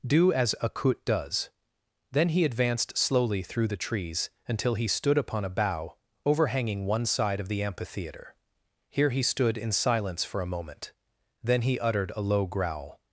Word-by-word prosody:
Do 165 +8 +6
as 125 -4 +2
Akut 125 +2 0
does." - - 0 0.6
Then 155 +6 +3
he 175 +2 +3
advanced 120 -4 +1
slowly 120 -7 +3
through 115 +5 -1
the 105 -1 -4
trees 85 -5 -2 0.2
until 120 +1 0
he 115 0 -1
stood 145 +7 +2
upon 110 -7 -1
a - - -3
bough 90 -4 -2 0.3
overhanging 130 -10 +1
one 110 +3 0
side 105 -4 +1
of 100 -1 -6
the 105 -1 -1
amphitheater. 100 -3 -7 0.5
Here 145 +1 +3
he 135 0 -1
stood 120 -3 +2
in 110 0 -4
silence 100 -6 +2
for 100 - -4
a 90 - -4
moment. 85 -4 -8 0.5
Then 125 +1 +3
he 125 0 +1
uttered 105 -5 0
a 105 - -4
low 100 0 +2
growl. 85 -6 -5
110 Hz, 170 wpm, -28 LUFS, 100-125 Hz, 0.6 s, Do